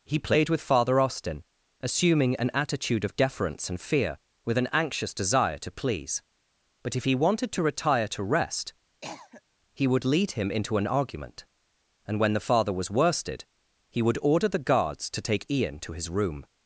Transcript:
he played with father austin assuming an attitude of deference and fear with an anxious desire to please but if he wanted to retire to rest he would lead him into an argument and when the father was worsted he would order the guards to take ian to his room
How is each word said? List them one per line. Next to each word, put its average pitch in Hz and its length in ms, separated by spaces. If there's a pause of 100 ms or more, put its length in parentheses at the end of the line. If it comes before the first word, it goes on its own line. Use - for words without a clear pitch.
he 151 160
played 156 300
with 160 120
father 127 380
austin 90 440 (380)
assuming 139 540
an - 180
attitude 131 520
of 101 120
deference 104 540
and 90 100
fear 101 380 (260)
with 117 140
an 127 140
anxious 143 420
desire 98 440
to - 140
please 92 500 (600)
but 123 140
if 127 80
he 131 100
wanted 185 380
to 180 100
retire 139 460
to - 160
rest - 480 (1000)
he 135 160
would 127 160
lead 165 260
him 101 180
into 107 280
an 101 100
argument 98 580 (640)
and 107 140
when 107 120
the 107 140
father 113 240
was 92 180
worsted 135 540 (480)
he 120 100
would 113 220
order 165 240
the 175 180
guards 90 440
to - 120
take 107 300
ian 92 280
to - 120
his 80 180
room 82 380 (200)